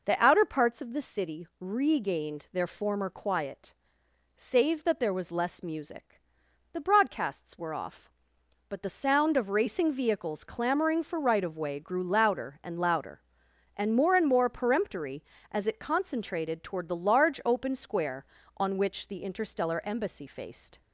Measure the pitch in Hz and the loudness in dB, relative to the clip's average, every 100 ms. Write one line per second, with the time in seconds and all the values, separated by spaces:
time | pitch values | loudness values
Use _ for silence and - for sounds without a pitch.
0 | - 185 240 339 - 269 240 - 240 262 | 0 4 6 6 4 4 2 0 -6 -4
1 | - - 170 156 170 _ 185 226 294 302 | -2 -2 -4 -6 -12 _ -6 0 2 2
2 | 196 170 151 147 - 180 175 - 208 202 | 2 -2 -2 -8 -6 -2 -2 -2 -2 -2
3 | 190 - 208 180 139 - - _ _ _ | -4 -4 -2 -2 -2 -8 -20 _ _ _
4 | _ _ _ _ - 254 285 320 339 320 | _ _ _ _ 2 4 4 2 0 0
5 | 226 185 175 170 175 - 175 156 143 - | 0 0 -2 -2 -2 -2 -6 -6 -8 -12
6 | _ _ _ _ _ _ _ 330 294 415 | _ _ _ _ _ _ _ -8 2 4
7 | 349 - 160 - - - 160 147 87 - | 4 0 -4 -4 -12 -8 -6 -4 -6 -10
8 | - _ _ _ _ _ _ 190 196 - | -20 _ _ _ _ _ _ -8 -2 0
9 | 277 285 311 285 196 202 247 - 320 262 | 4 4 4 2 2 0 2 2 0 2
10 | 240 208 170 156 - - 240 285 320 320 | 0 0 -2 -6 -8 -4 0 2 2 0
11 | 302 330 269 214 180 160 151 143 160 180 | -2 -2 2 2 0 -4 -6 -6 -6 -4
12 | 180 208 220 165 120 131 180 170 175 165 | 0 2 2 0 -8 -10 -10 -2 2 2
13 | 98 73 _ _ _ _ _ - 208 226 | -2 -16 _ _ _ _ _ -4 2 4
14 | 320 370 311 247 247 - 240 277 403 190 | 4 4 4 4 2 0 2 2 0 -4
15 | 139 143 _ - - 208 202 214 - 330 | -6 -8 _ -20 -6 -2 -2 -4 -2 0
16 | 381 247 - 170 160 165 - 185 170 175 | 0 -4 -4 -4 -4 -6 -6 -6 -4 0
17 | 185 240 320 269 - 240 269 262 - 202 | 4 6 4 2 0 0 0 -4 -2 -2
18 | 151 131 - - _ - 196 190 196 - | -2 -4 -12 -20 _ -4 -2 0 0 -2
19 | - 185 190 185 180 - 165 165 208 220 | -8 -8 -8 -6 -6 -2 -2 -2 -4 -4
20 | 208 - 143 - 90 - - - _ | -4 -4 -8 -12 -10 -10 -12 -14 _